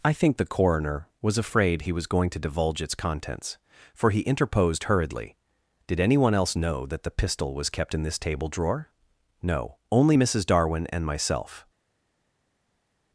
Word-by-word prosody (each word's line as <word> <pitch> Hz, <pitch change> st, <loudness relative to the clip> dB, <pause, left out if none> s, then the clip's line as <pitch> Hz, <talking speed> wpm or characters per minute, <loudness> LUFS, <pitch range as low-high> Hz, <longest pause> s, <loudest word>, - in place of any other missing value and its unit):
I 150 Hz, 0 st, +4 dB
think 150 Hz, -4 st, +3 dB
the -, -, 0 dB
coroner 80 Hz, -4 st, +1 dB
was 105 Hz, +1 st, +1 dB
afraid 100 Hz, -7 st, +2 dB
he 90 Hz, -, -4 dB
was 85 Hz, -2 st, -4 dB
going 90 Hz, -2 st, +1 dB
to -, -, -8 dB
divulge 80 Hz, -1 st, -2 dB
its -, -, -3 dB
contents, -, -, -6 dB, 0.4 s
for 115 Hz, -, +3 dB
he 105 Hz, +1 st, +1 dB
interposed 100 Hz, -, +1 dB
hurriedly, 90 Hz, -, -1 dB, 0.5 s
"Did 90 Hz, -, -2 dB
anyone 125 Hz, +3 st, +5 dB
else 95 Hz, -3 st, +2 dB
know 80 Hz, -6 st, -2 dB
that 70 Hz, -, -8 dB
the -, -, -8 dB
pistol 70 Hz, -, -1 dB
was 70 Hz, +1 st, -2 dB
kept -, -, -5 dB
in 80 Hz, 0 st, -2 dB
this 80 Hz, +1 st, -2 dB
table 80 Hz, -1 st, -4 dB
drawer?" 85 Hz, -, -3 dB, 0.5 s
"No, -, -, -3 dB
only 140 Hz, +7 st, +7 dB
Missus 125 Hz, -7 st, +4 dB
Darwin 85 Hz, -1 st, +2 dB
and 85 Hz, -2 st, -4 dB
myself." 75 Hz, 0 st, -3 dB
85 Hz, 165 wpm, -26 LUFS, 80-110 Hz, 0.5 s, only